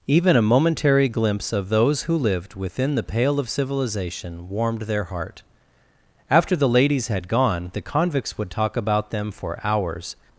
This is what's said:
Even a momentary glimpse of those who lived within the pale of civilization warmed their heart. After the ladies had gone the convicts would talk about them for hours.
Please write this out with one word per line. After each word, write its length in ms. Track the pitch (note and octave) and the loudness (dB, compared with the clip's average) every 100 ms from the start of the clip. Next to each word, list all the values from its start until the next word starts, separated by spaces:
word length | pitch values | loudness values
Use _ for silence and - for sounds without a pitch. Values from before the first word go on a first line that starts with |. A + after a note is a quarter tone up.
| - | 2
Even 280 | D3+ F3+ | 4 6
a 60 | C3+ | 4
momentary 680 | G#2+ B2 E3 D#3+ D3 C#3 C3+ | 6 4 4 2 2 4 2
glimpse 460 | A#2 A2 G2+ - | 2 0 0 -2
of 160 | G#2+ F#2+ | -4 0
those 340 | G#2+ B2+ D3 | 2 2 0
who 120 | - | -2
lived 400 | E3 A#2 F#2 F#2+ | 0 2 0 -4
within 400 | F#2+ F#2+ - C3+ | -6 -6 -2 -2
the 80 | C#3 | -2
pale 360 | G2 A2+ C3 C#3+ | -2 0 0 0
of 100 | B2 | -2
civilization 1000 | - C3+ C#3 B2+ G#2 F2+ - F2 E2+ F2 | -4 -2 -2 -2 -2 -6 -6 -10 -10 -6
warmed 320 | G2+ A#2 A2+ | -2 -2 -2
their 220 | G#2+ G#2 | -2 -2
heart. 380 | F#2+ F2+ E2 - _ _ _ _ _ _ _ _ _ | -2 -6 -6 -10 _ _ _ _ _ _ _ _ _
After 260 | D3 - | 2 4
the 140 | E3 C3+ | 0 4
ladies 380 | B2 C#3+ C#3 - | 4 4 0 -2
had 200 | G2+ F2 | -4 0
gone 440 | A#2 B2+ F2 F2+ | 2 2 0 -4
the 80 | A2+ | -8
convicts 560 | - C#3+ F3 C#3+ - - | -4 -2 0 -2 -4 -6
would 120 | G2 | -6
talk 260 | - G#2+ B2 | -2 -2 -2
about 340 | G#2+ G#2+ - | 0 0 0
them 220 | G#2+ G#2 | -6 -6
for 280 | - F2 - | -6 -6 -4
hours. 520 | G#2 G#2+ F2+ E2+ E2+ - _ | -2 -2 -2 -6 -10 -14 _